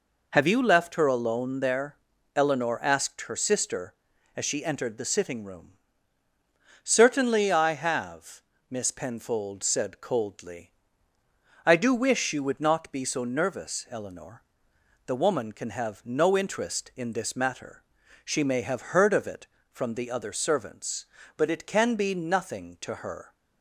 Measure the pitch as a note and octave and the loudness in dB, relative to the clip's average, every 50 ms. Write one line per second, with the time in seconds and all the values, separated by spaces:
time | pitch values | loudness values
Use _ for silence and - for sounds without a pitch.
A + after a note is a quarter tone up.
0 | _ _ _ _ _ _ - D3+ C#3 E3 G#3+ C4 B3 A3+ F3 E3+ E3+ - - F3 | _ _ _ _ _ _ 2 4 6 6 4 4 6 6 6 6 4 0 0 2
1 | D#3 C#3 B2+ A#2+ A#2+ A2+ A2+ A#2+ B2+ B2+ C3 C3+ C3+ C3 B2+ C3+ C#3 D3 - _ | 2 2 2 2 0 0 0 -2 -2 -4 -2 0 0 0 0 0 -4 -6 -10 _
2 | _ _ _ _ _ _ _ C#3+ C#3+ C#3+ C#3 B2+ A#2+ A#2 A#2 - - C#3+ C#3 C3+ | _ _ _ _ _ _ _ 2 4 4 2 2 0 -2 -2 -2 2 2 2 2
3 | - - _ - - - A2+ - - - G#3 F#3+ - - A#2 F#2 F2+ F2 _ _ | 0 -6 _ -12 -10 -10 -4 -4 2 2 2 0 0 -4 -4 -6 -6 -10 _ _
4 | _ _ _ _ _ _ _ B2 B2 - - D3 C3 E3 D3 B2 C3+ A#2+ G#2+ A#2 | _ _ _ _ _ _ _ -6 -4 -4 -4 -4 -4 -4 -4 -2 -4 -6 -4 -6
5 | B2 - - G#3 F#3 - C3+ A2+ G#2 G2 F#2 E2+ D#2+ - _ _ _ _ _ _ | -6 -2 0 0 0 -2 -6 -8 -8 -12 -14 -14 -18 -20 _ _ _ _ _ _
6 | _ _ _ _ _ _ _ _ _ _ _ _ _ _ - _ _ - - - | _ _ _ _ _ _ _ _ _ _ _ _ _ _ -20 _ _ 0 8 8
7 | A3+ B3+ B3+ C#4+ B3+ A#3+ A3+ G#3+ G#3 G3 F3+ D#3+ D#3+ D#3+ D#3+ C3+ D#3 E3+ D#3+ C3 | 8 8 8 2 0 2 2 2 2 4 4 4 4 4 0 0 -2 0 0 0
8 | G2 F2 E2 E2 - - - - _ _ _ _ _ _ B2+ B2+ A#2 - - - | -2 -6 -12 -16 -18 -20 -20 -20 _ _ _ _ _ _ -8 -4 -4 -4 -4 -4
9 | D3+ B2+ A#2 A2 - - A#2+ A2 G2+ G2 G2+ G2 - - - C3 G#2+ G2 - _ | -6 -6 -6 -8 -4 -4 -4 -2 -2 -6 -8 -4 -2 -2 0 0 -2 -4 -6 _
10 | - - C3 A#2+ G#2+ G2+ F#2+ - - F2 F2 E2+ E2+ _ _ _ _ _ _ _ | -6 -2 0 0 0 -2 -8 -14 -16 -14 -16 -16 -18 _ _ _ _ _ _ _
11 | _ _ _ _ _ _ _ _ _ _ _ - _ E3 E3+ E3 F#3+ C4 C4 A3 | _ _ _ _ _ _ _ _ _ _ _ 0 _ 6 6 6 6 2 2 4
12 | B3+ C4+ A#3 - - - D3+ D3 C3+ C#3 C3+ - D3 D#3 D#3+ D#3+ - - - C3+ | 2 2 2 2 0 -2 -2 -2 -2 -2 -2 0 2 2 2 2 -2 -8 -8 -6
13 | C3 B2 - C3+ B2 A#2+ B2 C#3+ E3+ F#3+ D#3 G#2+ D#2+ - - - - - B2 A2+ | -6 -4 -4 -4 -4 -2 0 0 0 0 -2 -6 -10 -8 -10 -10 -10 -10 -10 -10
14 | G#2 G2 F2+ E2+ D#2 E2 A2+ - _ _ _ _ _ _ _ _ _ _ _ _ | -10 -10 -14 -14 -16 -18 -18 -20 _ _ _ _ _ _ _ _ _ _ _ _
15 | _ - B2+ B2 E3 G3+ G3 C#3 A2+ G#2+ G#2 - - A2+ F#2+ B2+ A#2+ A2 G2+ - | _ -6 -2 2 2 2 2 0 -4 -6 -10 -10 -10 -8 -6 -4 -4 -4 -6 -8
16 | _ A#2 B2 C#3 E3 F#3 G3 F#3+ G3 F#3+ - - G2+ - - - - - _ - | _ -6 0 2 4 4 4 2 0 -2 -6 -8 -6 -6 -6 -8 -8 -10 _ -8
17 | B2 A#2 G#2+ A#2 G#2+ - - B2+ B2+ C3 B2 - - - - - _ _ _ _ | -8 -4 -4 -4 -6 -4 -2 -2 -2 -2 -2 -6 -16 -20 -20 -20 _ _ _ _
18 | _ _ - - _ - - D#3 D3+ C3+ C3 B2+ A2 - C3 A2+ - - - F3 | _ _ -20 -20 _ -4 -2 0 0 2 0 0 -2 -4 -6 -6 -6 2 4 4
19 | G3+ G#3 G3 C#3+ G#2+ G#2 - - - _ _ _ _ _ _ - C3 A#2+ A2+ B2 | 6 6 4 2 -2 -4 -12 -12 -16 _ _ _ _ _ _ -6 -6 -4 -4 -6
20 | B2 A#2 B2 B2 G#2+ G#2 F#2+ - - - D#3 C3+ G2+ E2+ - - - - - - | -6 -4 -4 -6 -6 -6 -6 -4 0 0 0 0 0 -6 -16 -10 -8 -8 -8 -8
21 | - _ _ - - - _ - D#3 D3 C#3 - - - - G#3 A3+ A#3+ A#3+ G#3 | -10 _ _ -20 -20 -20 _ 0 0 0 0 -4 -6 0 2 2 2 2 2 0
22 | G3+ G3 F#3+ F3+ E3 D#3+ F#3 F#3 F3 - A#2+ G2 F2 F2 F2 _ - - A2 - | 0 0 0 -2 -2 0 0 -2 -2 -4 -10 -10 -10 -14 -16 _ -8 -8 -8 -8
23 | - G#2 E2+ E2 - - _ _ _ _ _ _ | -8 -10 -10 -10 -12 -18 _ _ _ _ _ _